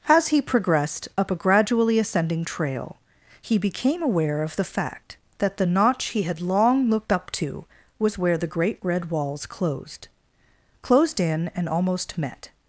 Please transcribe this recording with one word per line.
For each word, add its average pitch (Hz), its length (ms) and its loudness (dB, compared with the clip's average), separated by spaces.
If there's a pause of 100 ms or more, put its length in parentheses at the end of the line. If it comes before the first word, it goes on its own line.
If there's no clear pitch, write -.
As 320 220 6
he 302 120 4
progressed 175 680 0 (100)
up 196 140 -2
a 180 40 0
gradually 220 640 4
ascending 165 460 0
trail 135 520 -6 (460)
he 226 140 0
became 262 460 -2
aware 156 400 0
of 156 160 -4
the 196 80 0
fact - 500 -8 (220)
that 196 180 0
the 190 100 0
notch 196 420 2
he 202 160 -2
had 254 180 -4
long 226 480 2
looked 214 200 -2
up - 220 -2
to - 320 -6 (340)
was 214 200 0
where 175 200 2
the 165 100 -2
great 170 340 -2
red 175 280 -2
walls 147 360 -4
closed - 640 -6 (760)
closed 294 380 4
in 165 340 0
and 175 160 -2
almost 180 480 -2
met. 139 320 -6 (180)